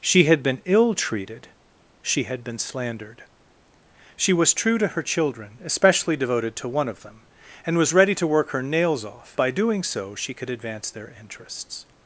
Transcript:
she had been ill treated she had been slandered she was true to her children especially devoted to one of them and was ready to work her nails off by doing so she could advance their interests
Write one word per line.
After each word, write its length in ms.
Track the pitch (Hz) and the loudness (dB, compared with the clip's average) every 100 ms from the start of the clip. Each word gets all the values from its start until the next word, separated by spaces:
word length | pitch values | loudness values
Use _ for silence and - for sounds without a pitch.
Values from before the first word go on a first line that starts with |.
she 200 | - 185 | 4 4
had 180 | 156 156 | 6 4
been 220 | 131 127 | 2 -2
ill 300 | 180 202 233 | 2 2 2
treated 540 | 208 - 107 95 117 - _ _ _ _ _ | 0 -4 -6 -6 -14 -18 _ _ _ _ _
she 220 | - - | -4 -2
had 200 | 110 127 | -2 -6
been 140 | 120 117 | -8 -8
slandered 680 | - 131 123 113 107 120 - _ _ _ _ _ _ _ - | -8 -6 -6 -6 -12 -18 -20 _ _ _ _ _ _ _ -20
she 180 | - - | -4 2
was 180 | 175 165 | 4 4
true 280 | - 220 226 | 2 0 2
to 100 | 208 | 0
her 140 | - | -2
children 560 | - - 151 117 104 - | -4 0 0 -2 -16 -14
especially 540 | 165 - 190 180 - 156 | -8 4 4 4 0 -2
devoted 380 | 127 120 113 - | 0 0 0 -4
to 120 | 127 | -4
one 200 | 139 131 | -2 -2
of 140 | 98 | -6
them 240 | - 110 _ _ - - - | -16 -20 _ _ -20 -10 -2
and 100 | 170 | 2
was 160 | 151 | 4
ready 220 | 175 196 | 6 4
to 120 | 190 165 | 4 2
work 220 | 151 147 | 2 0
her 140 | 135 | -4
nails 420 | 131 160 175 139 | -2 0 0 -2
off 320 | 107 107 - - | -6 -14 -8 -2
by 140 | 131 | 0
doing 320 | 131 226 208 | 0 0 0
so 320 | 180 113 98 | -4 -6 -6
she 220 | 104 - 127 | -8 -10 -8
could 160 | 123 | -8
advance 400 | 120 113 110 - | -8 -8 -8 -10
their 180 | 107 107 117 | -12 -16 -18
interests 680 | 107 - - - - - - _ | -18 -18 -16 -16 -14 -16 -18 _